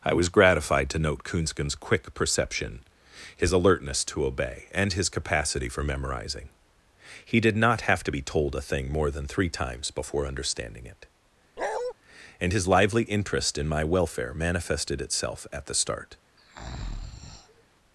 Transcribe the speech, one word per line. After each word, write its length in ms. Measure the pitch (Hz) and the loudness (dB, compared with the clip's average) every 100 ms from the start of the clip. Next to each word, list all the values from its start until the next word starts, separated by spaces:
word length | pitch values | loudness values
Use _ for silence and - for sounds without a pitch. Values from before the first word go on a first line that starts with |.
I 120 | 78 | 2
was 140 | 80 87 | 2 6
gratified 600 | 104 92 80 73 69 67 | 8 8 6 2 2 2
to 80 | - | 0
note 240 | 78 71 | 0 -2
Coonskin's 520 | - 87 80 - 73 | -2 -2 -2 -2 -4
quick 400 | - - 113 - | -4 0 0 0
perception, 680 | - - - 67 - 55 57 - _ - - - - | -2 0 0 0 -2 -6 -8 -18 _ -20 -20 -20 0
his 140 | 87 | 4
alertness 520 | 90 90 85 69 67 | 6 6 6 2 -2
to 200 | - 80 | -2 -2
obey, 400 | 67 67 64 - - | -2 0 -6 -6 -6
and 200 | 87 101 | 0 0
his 180 | 90 87 | 0 -2
capacity 600 | - - 78 76 71 62 | -2 0 0 0 -2 -4
for 140 | - | -2
memorizing. 680 | 71 69 67 62 53 52 - _ _ _ _ _ - - | -2 -2 -4 -6 -6 -8 -10 _ _ _ _ _ -20 -20
He 160 | - 117 | 0 4
did 160 | 113 | 4
not 260 | 107 113 113 | 4 4 4
have 220 | - 92 | 2 2
to 60 | - | 0
be 120 | 73 | -4
told 340 | - 80 73 | 0 0 0
a 60 | 69 | -2
thing 320 | - 71 65 | -4 -4 -2
more 180 | 76 73 | 0 0
than 160 | 71 69 | -2 -4
three 220 | - 90 | 0 0
times 420 | - 64 60 - | 0 -6 -6 -6
before 360 | - 64 71 69 | -6 -4 -2 -2
understanding 580 | 65 65 - 57 55 | -4 -4 -4 -8 -12
it, 220 | 58 - - _ _ _ _ - 415 440 494 - _ - - - | -16 -20 -20 _ _ _ _ -8 -6 -4 -6 -8 _ -20 -20 -4
and 140 | 90 | -2
his 180 | 107 90 | 0 4
lively 340 | 95 101 117 | 6 6 2
interest 540 | 113 104 104 67 - 73 | 0 -2 0 -2 -2 -2
in 100 | 76 | -2
my 160 | 78 | 0
welfare 500 | 78 92 85 - 62 | 2 2 2 -2 -6
manifested 680 | 78 85 87 - 78 - 69 | -2 -2 -2 -2 -4 -4 -6
itself 440 | - - 58 - - | -4 -4 -4 -8 -10
at 140 | 69 | -12
the 100 | - | -4
start. 400 | - - 53 - - _ _ - - - - - - - - - - - _ _ _ _ | -2 -2 -4 -8 -20 _ _ -20 -14 -12 -8 -8 -8 -10 -14 -18 -20 -20 _ _ _ _